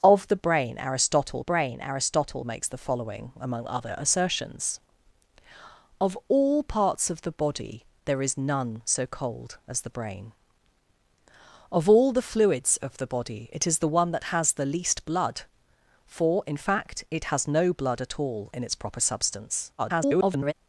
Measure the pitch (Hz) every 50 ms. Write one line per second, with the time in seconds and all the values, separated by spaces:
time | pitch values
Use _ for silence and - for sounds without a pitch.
0 | - 196 202 196 - - 208 190 - 170 165 156 127 117 117 - - 135 131 131
1 | - - - 147 139 - - 131 120 - 175 170 151 127 117 120 - 143 135 135
2 | - - - 151 139 - - 131 127 120 113 - - - - - - - 127 120
3 | 117 110 104 107 110 127 - - 127 127 120 117 117 - - 123 - 113 - -
4 | 143 - - 185 180 180 - - - - - - - - - - _ _ _ _
5 | _ _ _ _ _ _ _ - _ - - - - - - - _ _ - _
6 | 190 190 185 - _ _ 262 277 277 277 285 302 294 - - 214 202 185 - -
7 | - - 170 - - 175 - - 151 147 139 - 113 107 110 113 _ - _ _
8 | _ - 139 135 135 135 - 139 135 143 143 135 127 117 110 113 - - - -
9 | 127 - - - 139 120 113 120 120 117 - - _ - 123 - - 120 _ 120
10 | 113 107 95 92 98 113 _ _ _ _ _ _ _ _ _ _ _ _ _ _
11 | _ _ _ _ _ - - - - - - - - _ - 175 151 202 214 226
12 | 262 277 233 254 - - - 220 214 196 151 127 - - - - - 131 - -
13 | 131 - 127 123 120 - 113 107 113 - - 127 - 180 156 - 165 156 151 170
14 | 175 170 165 - - - 185 170 160 - - - 139 139 147 175 175 - - -
15 | - - 160 185 170 - - - - _ _ _ _ _ _ _ _ _ _ _
16 | _ _ - - 170 160 170 208 - - 147 143 - - 196 208 - - - -
17 | - _ 165 160 - - 151 143 - - 147 156 180 180 175 - 135 131 120 -
18 | 127 _ - - 147 135 117 107 101 - - 123 123 - - - - 104 - 123
19 | - - 110 101 - - - 101 107 120 - - - - _ - 123 - 175 165
20 | 160 277 240 180 190 196 180 139 139 143 156 _ _